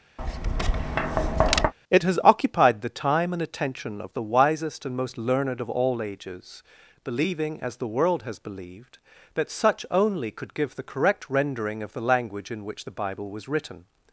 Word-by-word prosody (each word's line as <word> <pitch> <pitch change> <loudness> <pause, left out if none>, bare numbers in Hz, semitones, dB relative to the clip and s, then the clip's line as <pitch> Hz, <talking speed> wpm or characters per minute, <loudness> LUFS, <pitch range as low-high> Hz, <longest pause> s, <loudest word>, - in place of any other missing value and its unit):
It 185 0 +7
has 185 +1 +1
occupied 210 - +7
the 120 - -4
time 155 +6 +1
and 175 - -3
attention 130 -9 -5
of - - -12
the - - -3
wisest 145 +7 +2
and 125 -2 -5
most 130 0 -4
learned 130 +2 0
of 120 - -5
all 125 -2 0
ages, 95 -3 -10 0.4
believing, 155 +3 -2
as 125 -1 -5
the 125 -1 -5
world 165 +10 +1
has 115 -6 -9
believed, 95 +3 -14 0.4
that - - -1
such 220 -3 +2
only 185 - +1
could - - -12
give 145 -3 -2
the 130 - -8
correct 145 +5 0
rendering 125 -6 -1
of 105 0 -9
the 120 - -7
language 115 -4 0
in 110 -3 -8
which 105 - -9
the - - -11
Bible 100 -1 -6
was 105 +2 -11
written. 145 - -5
125 Hz, 165 wpm, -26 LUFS, 110-155 Hz, 0.4 s, It